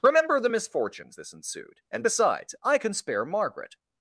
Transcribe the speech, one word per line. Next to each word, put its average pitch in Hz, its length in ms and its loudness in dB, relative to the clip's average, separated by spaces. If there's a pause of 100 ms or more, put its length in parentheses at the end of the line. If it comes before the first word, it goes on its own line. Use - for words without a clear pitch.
Remember 311 360 6
the 240 100 0
misfortunes 156 680 -4
this - 180 -16
ensued; - 560 -14
and 117 140 -6
besides, 208 500 2 (100)
I 277 140 2
can 214 160 -4
spare 110 320 -2
Margaret." 170 500 -6 (260)